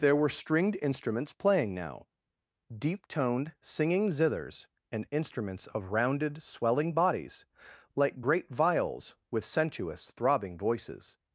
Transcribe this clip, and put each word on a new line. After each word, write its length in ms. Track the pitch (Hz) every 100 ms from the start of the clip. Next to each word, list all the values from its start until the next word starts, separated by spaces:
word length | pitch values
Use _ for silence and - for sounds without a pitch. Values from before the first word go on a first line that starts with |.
There 140 | 143
were 180 | 147 151
stringed 460 | - - 156 196 208
instruments 500 | 143 135 - 110 151
playing 440 | - 202 190 110
now; 320 | 90 82 60 - _ _ _ _ _ _
deep 320 | 110 139 196 _
toned, 460 | 160 123 123 151 _
singing 460 | - - 156 180 214
zithers, 580 | 143 160 95 69 - - _ _
and 140 | 110 107
instruments 560 | 147 160 - 101 92 -
of 240 | 107 95
rounded, 500 | 107 123 143 151 151
swelling 520 | - - 117 127 160
bodies, 520 | 160 180 110 67 - - _ - - _
like 300 | - 139 131
great 280 | 120 170 -
viols 680 | 123 165 160 87 62 - - _
with 160 | 113
sensuous, 680 | - - 160 - 87 78 -
throbbing 480 | - 120 139 98 85
voices. 580 | 104 117 - 55 - - _